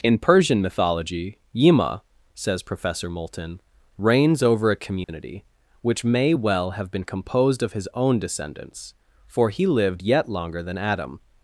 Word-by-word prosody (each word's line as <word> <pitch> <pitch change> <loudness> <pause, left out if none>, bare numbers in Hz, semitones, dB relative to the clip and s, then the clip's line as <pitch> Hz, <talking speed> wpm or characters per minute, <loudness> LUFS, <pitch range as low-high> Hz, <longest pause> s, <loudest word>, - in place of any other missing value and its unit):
In 115 0 +5
Persian 165 - +5
mythology 85 +1 -3 0.2
"Yima", 150 +4 +4 0.3
says - - -4
Professor - - -6
Moulton, 85 +1 -10 0.4
"reigns 135 +9 +4
over 115 -3 +4
a 100 - -4
community 90 -5 -9 0.4
which 120 0 -1
may 125 +6 +3
well 100 - 0
have 100 -1 -8
been 95 -2 -5
composed 125 +8 0
of 120 - -2
his 100 -3 -7
own 125 -1 +2
descendants, 90 -3 -9 0.3
for 120 -2 +1
he 180 - -2
lived 100 - +1
yet 115 +7 +2
longer 85 -5 -6
than 90 +2 -8
Adam. 105 +1 -4
105 Hz, 145 wpm, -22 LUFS, 90-125 Hz, 0.4 s, In